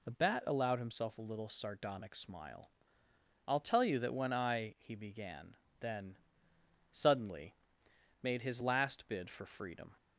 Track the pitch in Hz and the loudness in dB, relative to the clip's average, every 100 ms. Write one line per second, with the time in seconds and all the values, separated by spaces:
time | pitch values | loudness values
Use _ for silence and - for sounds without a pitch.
0 | - 120 180 233 - 139 127 127 117 - | -8 2 2 4 0 2 4 2 0 -2
1 | 113 - 110 110 110 - 107 101 104 98 | -4 -4 -6 -6 -6 -6 -6 -4 -6 -6
2 | 107 - - 90 76 50 - _ _ _ | -8 -10 -10 -8 -10 -12 -16 _ _ _
3 | _ _ _ _ - 143 - 233 247 135 | _ _ _ _ 0 0 4 4 6 4
4 | 123 123 131 123 123 117 107 - - 110 | 2 0 0 2 2 2 -2 -8 -12 -8
5 | 107 107 98 76 85 - _ _ 120 107 | -8 -8 -8 -8 -14 -20 _ _ -4 -4
6 | 95 92 _ _ _ _ _ _ _ - | -6 -14 _ _ _ _ _ _ _ 6
7 | 151 135 107 80 76 _ _ _ - - | 8 8 4 -6 -10 _ _ _ -20 -20
8 | _ _ 127 123 127 123 123 127 139 - | _ _ -2 0 -2 -2 2 2 2 -2
9 | - 98 90 - 98 - 98 80 85 - | -4 -4 -4 -10 -12 -8 -8 -8 -14 -16
10 | _ | _